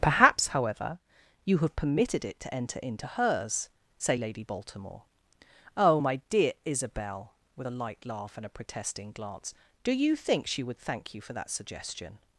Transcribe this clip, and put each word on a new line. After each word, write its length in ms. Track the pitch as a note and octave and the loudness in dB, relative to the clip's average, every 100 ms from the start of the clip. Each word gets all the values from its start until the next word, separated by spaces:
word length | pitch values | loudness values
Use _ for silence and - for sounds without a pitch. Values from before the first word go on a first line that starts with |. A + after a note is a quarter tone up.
"Perhaps, 460 | D#3 C#3+ B3+ - - | 4 10 8 8 0
however, 500 | C#3+ A#2 G#2 - F3 _ _ _ _ | 0 0 -2 -6 -8 _ _ _ _
you 140 | - F#3 | 2 4
have 160 | D#3 | 4
permitted 500 | - D3 C#3+ B3 D3+ | 0 2 2 2 0
it 140 | G#2+ - | -4 -8
to 140 | - | -8
enter 260 | C3 B2 - | -6 -6 -6
into 260 | C3 G#2+ | -8 -8
hers!" 640 | C3 - A#3+ A#2 G#2+ - - _ _ _ | -8 -2 0 0 -2 -6 -8 _ _ _
say 200 | - B2 | -2 0
Lady 280 | A2 A2 | -2 -8
Baltimore. 600 | G#2+ F#2+ - G#2 F#2+ - _ _ _ _ - - - - | -8 -8 -8 -14 -12 -14 _ _ _ _ -20 -20 -10 4
"Oh, 240 | F#3+ D#3 | 6 6
my 200 | C#3 C3+ _ | 4 0 _
dear 240 | G#3+ C#3+ - | 4 4 2
Isabel!" 680 | - C3 A#2+ - G#2 G2 G#2+ _ _ | -4 -4 -4 -6 -6 -8 -12 _ _
with 120 | - | -10
a 60 | B2+ | -8
light 340 | B2 A#2 G#2 | -6 -8 -8
laugh 320 | B2 G#2+ G2+ - | -10 -8 -8 -10
and 80 | |
a 40 | G#2+ | -12
protesting 640 | - A#2 A2+ - - G#2 | -12 -10 -8 -8 -8 -12
glance. 420 | G#2+ G#2 G2 - - _ _ | -10 -10 -10 -14 -16 _ _
"Do 80 | - | -2
you 240 | C4 D4 D#4 | 2 2 2
think 300 | - F#3+ - | 2 0 0
she 160 | - | -6
would 160 | B2 A#2+ | -6 -6
thank 360 | - A#2+ - | -6 -8 -8
you 60 | G#2+ | -14
for 120 | - | -10
that 180 | A#2 - | -10 -8
suggestion?" 680 | - - - - - F2 A2 _ | -8 -8 -12 -10 -12 -14 -16 _